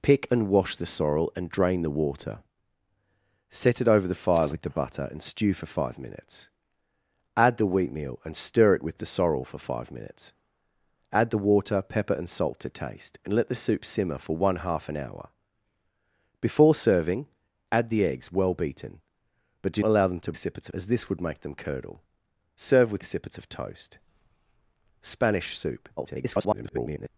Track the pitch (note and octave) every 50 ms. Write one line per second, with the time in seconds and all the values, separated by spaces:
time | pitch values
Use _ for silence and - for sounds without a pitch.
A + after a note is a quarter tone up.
0 | - - C#3+ C3+ - - B2+ A#2+ A2 G2 G2 G2 F#2 - - - E2+ - - -
1 | D#2+ D2 D2 D#2 E2 - _ F#2 F2+ E2 - G2 F#2 F2+ F#2 F2+ E2 D#2 C#2+ D2+
2 | D#2 C#2+ C#2+ - - - G#1 G#1 _ _ _ _ _ _ _ _ _ _ _ _
3 | _ _ _ _ _ _ _ _ _ _ - - - B2 A#2+ - B2 A2+ G#2+ G#2
4 | F#2 F2+ F2+ - - F#2 F2 E2 D#2+ D2 D2 D2+ - D2 - D2+ C2+ B1+ - -
5 | C#2 - C2 D#2 - - - - A2 G2+ F#2 - - - - F2 C#2+ B1 A#1 -
6 | C2 A1 G1+ G1+ _ _ - - - _ _ _ _ _ _ _ _ _ _ _
7 | _ _ _ _ _ _ _ A2+ A#2 B2 A#2+ - A2 F#2+ F2+ F#2+ F2+ A#1 B1+ D#2
8 | D2 C2 B1 - _ D#2+ D#2+ - - - - A#2 A2 G#2 F#2 - - E2 - -
9 | - - - - F2+ E2+ D2+ C2 C2 - - - - - B1+ A#1 A#1+ - - A#1+
10 | G#1 - - - - - _ _ _ _ _ _ _ _ _ _ _ _ _ _
11 | _ _ - G#2 A#2 A#2 - G#2 G2 G#2 G#2 G2+ G2 - G#2+ G2 F#2+ _ - A2
12 | G2+ - - - F2 F2 - - E2+ D2+ - _ - - _ - - B1 - -
13 | - - - - _ - G2+ A#2 - - B2+ - - - G#2+ - - - - A2+
14 | G2 E2+ C#2+ C2+ - - D#2+ E2 F#2+ G2 F#2 E2+ D#2+ F#2 E2 D#2 - - D2+ D2
15 | C#2 A1+ G1+ G1+ G1+ - _ _ _ _ _ _ _ _ _ _ _ _ _ _
16 | _ _ _ _ _ _ _ _ - A2+ - - D3+ D#3 D3+ - - A2+ G2 F2
17 | D#2+ E2 F#2 A#2+ D3 _ _ _ _ _ _ _ _ _ - A#2 A#2 A2+ A2+ G#2+
18 | G2 E2 C2+ B1+ - - F2 F#2+ F#2 F#2 F2 - F2 C#2+ - - - A1 - -
19 | _ _ _ _ _ _ _ _ _ _ _ _ - F#2+ - G#2+ G#2 A2 G#2+ G#2
20 | F#2+ F#2 F2+ E2+ - - D#2 - - - - - - - - F#2 F2+ G2+ B2 A#2
21 | - - G2 E2 F2 E2 D2+ _ - D2+ C#2+ - - D#2+ C#2+ B1+ - G1+ G1+ -
22 | _ _ _ _ _ _ _ _ _ _ _ - - - C3+ B2+ B2 A2 G#2 F#2+
23 | - - - E2 - - - - - _ - - - G1+ - - - - - -
24 | _ _ _ _ _ _ _ _ _ _ _ _ _ _ _ _ _ _ _ _
25 | - - - _ B2 A2 G#2 F2+ - - - - - D#2+ A#1+ - _ - _ -
26 | B1+ - - C2 B1+ - - - - G2 G#2 - - - - - A#1 C#2+ D2+ -
27 | - - _